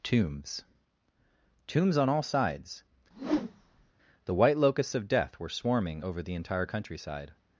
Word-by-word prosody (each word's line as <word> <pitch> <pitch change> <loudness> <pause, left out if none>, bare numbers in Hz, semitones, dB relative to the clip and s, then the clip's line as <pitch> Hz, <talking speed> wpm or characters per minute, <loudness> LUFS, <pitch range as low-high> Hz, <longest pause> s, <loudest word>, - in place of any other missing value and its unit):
Tombs... 80 - 0 1.0
tombs 175 +3 +3
on 140 -2 +4
all 150 +3 +3
sides! 105 - -2 1.4
The 90 - -2
white 145 +10 +6
locusts 140 -1 +3
of 120 -6 -2
death - - +1
were - - -9
swarming 100 -11 -1
over 90 0 -6
the 90 0 -7
entire 90 +2 -3
countryside. 75 -8 -8
105 Hz, 125 wpm, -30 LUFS, 85-135 Hz, 1.4 s, white